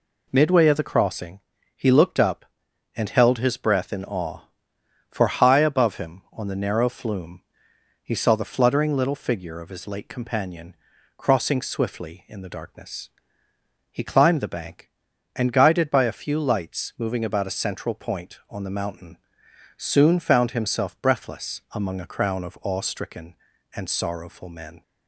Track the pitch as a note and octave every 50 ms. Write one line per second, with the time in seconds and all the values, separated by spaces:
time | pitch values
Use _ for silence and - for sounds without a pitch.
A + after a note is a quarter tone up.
0 | _ _ _ _ _ _ - C3+ D3+ D#3+ F3+ F3 D#3+ D3+ D3 C#3+ D3 - - B2+
1 | G#2 F#2+ - - - E2+ F2+ G2 _ _ _ _ _ _ _ _ - C3 B2+ C3+
2 | F3+ - _ - A#2 F#2+ F2 _ _ _ _ _ _ _ _ _ _ _ _ -
3 | A2 - - C3+ B2 A#2+ B2+ A2+ A#2+ B2+ - - - A2 G#2 F#2 F2+ - - F#2+
4 | F#2+ - G2+ F#2 F2 D#2+ E2+ F2 _ _ _ _ _ _ _ _ _ _ _ _
5 | _ _ _ - A#2+ G#2 - - B2+ B2+ C3 C#3+ D#3 D#3 C#3 C3 B2 A2 - -
6 | F2+ E2 E2+ G2 _ _ _ A2+ G#2+ G2 G2 G2 G2+ G2+ G#2 A2+ A#2+ B2 - -
7 | - A2+ G#2+ F#2+ E2 D#2+ F2+ F2+ _ _ _ _ _ _ _ _ _ _ _ _
8 | _ - A#2 - - B2 A2+ G#2+ G#2 - - - B2+ B2 B2+ D3 D3+ D3+ D3 C3+
9 | B2+ C3 C#3+ - - - A#2+ F#2+ F2+ E2 D#2+ E2+ E2+ F2+ F#2+ F2+ - G2+ G2+ G#2
10 | - _ - B2+ A2+ - - A2 G2 F#2 F2+ E2 E2+ E2+ F2 _ _ _ _ _
11 | _ _ _ _ - - C3+ B2 - - D3 B2+ - - - - B2+ G2+ - -
12 | E2+ D#2+ E2+ F#2+ _ _ A#2 G2+ F#2 F2+ - E2 D#2+ - _ - E2+ - - -
13 | - _ _ _ _ _ _ _ _ _ _ _ _ _ _ _ _ _ _ -
14 | A#2+ - - C#3 C#3+ E3+ F3 C#3+ A2 G2+ - E2+ E2 E2 E2 - - _ _ _
15 | _ _ _ _ _ _ _ - B2 B2+ A#2+ C3 C3+ D#3 E3 F3 E3 D3 - C3+
16 | B2+ A#2 - - - C#3+ C#3+ D#3 D#3 C3+ A#2 G2 E2+ - - - - - _ -
17 | A#2 A2+ A#2 A#2 A2+ G#2+ G#2+ G2+ G2 F#2+ - - - A2 F#2+ - - B2 G#2+ _
18 | - - G2+ F2 F2+ _ - - _ _ - G#2 G2 F#2+ G2 G2+ G2+ G#2 - -
19 | F2+ E2 D#2+ _ _ _ _ _ _ _ _ _ - _ _ _ - - - C#3+
20 | C#3+ D#3+ F3 F3 - - C#3+ B2 B2 A#2 - A#2+ A2 - - - G#2 F2+ _ _
21 | - C3 B2+ - - - D#2 - - - - - _ _ - A2 G2+ F#2+ F#2 F#2
22 | F2 - - - A2 G2 F#2+ F#2+ F2+ F2 - - - G2+ F#2 F#2 - - - -
23 | F#2+ _ - F2 D#2+ E2 E2+ _ _ _ _ _ _ _ - A2 F#2+ - - -
24 | G#2 E2+ F2 E2+ E2+ F2 - - F#2 F2+ E2 E2 D#2+ D#2 E2 - _ _ _ _
25 | _